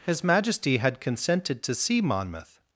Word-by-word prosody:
His 170 -2 -2
Majesty 180 - +2
had 130 +2 -1
consented 140 +3 -2
to 125 - -3
see 240 - +2
Monmouth. 95 - -5
140 Hz, 155 wpm, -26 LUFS, 120-180 Hz, -, Majesty